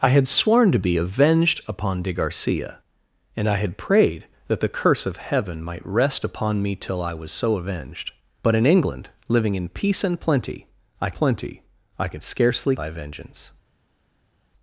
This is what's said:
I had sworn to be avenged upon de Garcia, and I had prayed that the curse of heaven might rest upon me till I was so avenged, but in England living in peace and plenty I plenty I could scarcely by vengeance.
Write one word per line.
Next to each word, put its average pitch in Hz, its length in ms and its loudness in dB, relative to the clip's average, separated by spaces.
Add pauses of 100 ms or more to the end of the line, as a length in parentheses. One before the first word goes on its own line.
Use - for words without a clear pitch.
I 131 60 4
had 135 180 6
sworn 220 440 6
to 120 80 4
be 87 180 2
avenged 143 680 2
upon 98 340 -2
de 92 100 -2
Garcia, 82 680 -2 (580)
and 107 100 -2
I 104 100 0
had 95 200 -4
prayed 147 480 2 (220)
that 110 120 0
the 107 100 -2
curse - 360 0
of 92 120 -4
heaven 92 440 -4
might 85 240 -8
rest 120 380 0
upon 107 400 -2
me 101 120 -2
till 92 280 -6
I 85 100 -4
was 80 180 -8
so 113 240 0
avenged, 87 560 -8 (300)
but 113 140 4
in 110 100 2
England 127 440 2 (180)
living 110 260 2
in 90 160 -4
peace - 340 -2
and 180 160 -2
plenty - 460 -2 (340)
I 95 140 -4
plenty - 480 -2 (360)
I 90 120 -4
could - 140 -10
scarcely 123 520 0
by 78 140 -6
vengeance. - 640 -12 (1120)